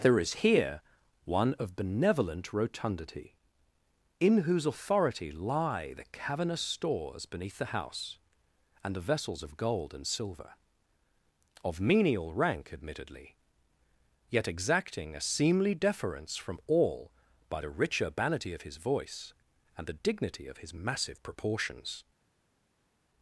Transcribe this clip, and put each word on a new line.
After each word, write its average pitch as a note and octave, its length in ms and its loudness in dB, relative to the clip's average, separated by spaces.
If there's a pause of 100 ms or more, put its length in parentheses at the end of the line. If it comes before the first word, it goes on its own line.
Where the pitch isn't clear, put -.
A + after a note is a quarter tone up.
There B2 180 10
is - 220 -2
here G#2 400 6 (440)
one G#2 340 4
of F#2+ 160 -4
benevolent G2+ 760 0
rotundity G#2 840 -4 (840)
in G#3+ 200 8
whose E3 260 2
authority D3+ 640 2
lie G2 640 -2
the - 160 -12
cavernous E3+ 500 -2
stores E2+ 640 -4
beneath F#2 320 -8
the - 120 -4
house - 460 -6 (680)
and G2 120 -4
the F2+ 120 -4
vessels A2+ 360 -2
of D2+ 140 -12
gold A2 360 -2
and C#2 140 -8
silver; - 460 -6 (1120)
of E2+ 160 -2
menial A2+ 540 4
rank G#2+ 400 -2
admittedly, C#2 600 -12 (960)
yet A2+ 160 2
exacting F2 680 -2
a D2+ 60 -8
seemly F#3 540 4
deference G2+ 600 -2
from - 300 -8
all C3 460 2 (360)
by D#2 140 -4
the D2+ 100 -4
rich G#2 320 0
urbanity G#2 520 0
of D#2+ 80 -8
his D2+ 160 -12
voice - 560 -4 (440)
and E2 80 -8
the D#2 140 -6
dignity A2 480 -2
of C2 120 -12
his E2 140 -14
massive E2+ 500 -4
proportions. - 840 -4 (1160)